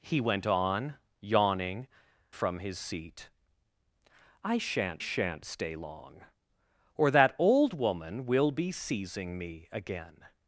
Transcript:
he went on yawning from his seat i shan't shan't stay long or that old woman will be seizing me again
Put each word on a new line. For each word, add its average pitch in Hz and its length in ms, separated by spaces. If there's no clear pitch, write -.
he - 180
went 104 260
on 101 500
yawning 101 680
from 90 300
his 95 180
seat - 520
i 233 160
shan't 95 440
shan't 87 460
stay 80 300
long 76 480
or 147 160
that 135 280
old 240 340
woman 104 520
will 135 260
be 170 200
seizing 95 680
me 85 360
again 85 520